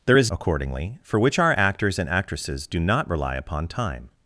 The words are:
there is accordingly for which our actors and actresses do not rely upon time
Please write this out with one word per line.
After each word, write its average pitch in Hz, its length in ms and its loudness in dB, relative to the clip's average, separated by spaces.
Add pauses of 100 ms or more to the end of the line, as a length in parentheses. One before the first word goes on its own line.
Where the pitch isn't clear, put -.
there 123 100 8
is 123 160 4
accordingly 76 720 -4
for - 180 0
which 135 180 4
our 165 180 4
actors 98 440 2
and 85 80 -2
actresses 76 580 -4
do 85 140 -2
not 104 280 0
rely 67 280 -2
upon 78 320 -6
time 71 420 -8 (160)